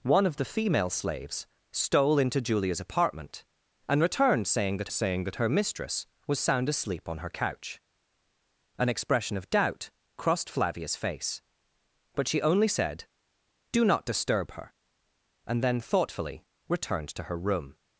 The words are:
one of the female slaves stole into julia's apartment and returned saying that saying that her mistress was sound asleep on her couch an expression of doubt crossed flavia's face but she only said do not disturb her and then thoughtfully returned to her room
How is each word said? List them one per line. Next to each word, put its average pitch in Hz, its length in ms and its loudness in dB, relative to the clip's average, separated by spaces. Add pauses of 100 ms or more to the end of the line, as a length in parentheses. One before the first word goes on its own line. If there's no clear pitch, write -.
one 170 220 4
of 160 120 0
the 139 80 0
female 151 440 2
slaves 71 560 -4 (260)
stole 147 460 4
into 135 240 2
julia's 98 380 2
apartment - 680 -2 (420)
and 143 140 4
returned 226 460 4
saying 98 300 0
that 98 140 -4
saying 92 320 0
that 92 120 -4
her 113 140 2
mistress - 560 -2 (200)
was 143 140 -2
sound 127 300 0
asleep 98 400 -4
on 80 80 -4
her 85 120 -6
couch - 500 -6 (960)
an 120 100 2
expression 117 480 -2
of 92 140 -6
doubt 180 400 0 (260)
crossed - 340 0
flavia's 85 460 -2
face - 460 -6 (760)
but 135 120 0
she - 140 0
only 196 260 4
said 78 360 -2 (680)
do 233 120 4
not 185 220 4
disturb - 460 0
her - 200 -14 (760)
and 117 160 0
then 123 200 2
thoughtfully 78 640 -2 (220)
returned 87 480 -2
to 87 80 -6
her 87 120 -4
room 85 380 -2 (260)